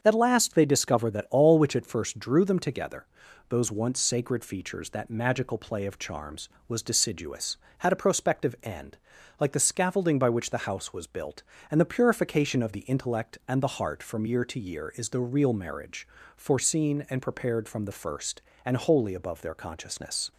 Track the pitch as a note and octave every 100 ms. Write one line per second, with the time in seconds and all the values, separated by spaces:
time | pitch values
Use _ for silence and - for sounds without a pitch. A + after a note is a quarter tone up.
0 | G#3+ A3+ A#3+ B3 - - D3 C#3 - B2
1 | A2+ G#2 - B2+ D3+ D#3+ D3+ B2 - A#2
2 | G#2 G#2+ A2+ C#3+ G3 F#3 - G#2 D2+ -
3 | _ _ - - _ A#2+ A#2 G#2 A#2 B2+
4 | - B2 A#2+ A#2+ - G2 - F#2 E2+ G#2+
5 | - A2+ B2 B2+ B2+ A2+ - G#2+ G2 -
6 | - D#2 D2+ D2+ - _ _ A#2 - A2+
7 | - F2+ D#2 B1 - - _ _ F3+ G3
8 | G3 - - D#3 C#3 - A2+ E2+ C#2 -
9 | _ - - _ D3 D3+ - - F#3 G3
10 | E3+ C#3+ B2+ A#2 - A#2+ - G2 - F#2+
11 | E2 F2+ D2 - _ - - D#3 E3+ -
12 | A#3+ A3 F3 D#3 C#3+ C3+ A2+ G2+ - C3
13 | B2+ A#2 A#2 - - C3 D3+ - F2+ D2
14 | - A2+ A2 A#2+ A#2+ C3 F#2 D#2 D#2 -
15 | A2+ B2+ B2 C#3+ C#3 G#2+ E2+ D2 D#2+ -
16 | - - - _ - C3 - D#3+ D3+ C#3+
17 | C#3+ C3 C3 - B2 A#2 G#2+ A2+ G2+ -
18 | E2 C#2+ - - _ _ B2+ E3 - D3+
19 | G#2+ F2+ F2 E2 E2 D#2+ F2 D#2+ - -
20 | - - -